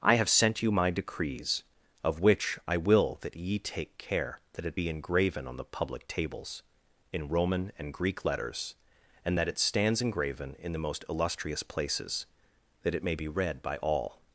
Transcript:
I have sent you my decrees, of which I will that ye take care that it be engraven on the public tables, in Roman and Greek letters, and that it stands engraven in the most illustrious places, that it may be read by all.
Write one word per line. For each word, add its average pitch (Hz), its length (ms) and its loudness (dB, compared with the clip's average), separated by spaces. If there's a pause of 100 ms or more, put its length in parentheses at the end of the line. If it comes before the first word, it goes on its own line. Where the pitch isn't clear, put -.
I 113 120 8
have 113 140 4
sent - 340 4
you 113 80 4
my 90 180 4
decrees, 76 720 -4 (400)
of 80 180 0
which - 360 4 (100)
I 87 100 2
will 90 440 6
that - 140 -8
ye 92 240 -2
take - 380 -8
care - 420 -4 (140)
that 82 120 -8
it 80 100 -4
be 85 160 -2
engraven 82 580 0
on 64 100 -8
the 65 80 -8
public - 420 -6
tables, - 560 -6 (480)
in 78 180 -4
Roman 90 480 2
and 73 160 -6
Greek 95 300 -2
letters, - 520 -4 (500)
and 90 140 2
that 82 120 2
it 80 100 -6
stands 110 440 2
engraven 71 580 -2
in 85 140 -6
the 82 40 -2
most 76 300 -4
illustrious 82 560 -2
places, - 640 -4 (560)
that 82 120 0
it 82 100 -4
may 85 120 0
be 78 120 -6
read 78 340 -2
by 71 160 -4
all. 71 420 -2 (140)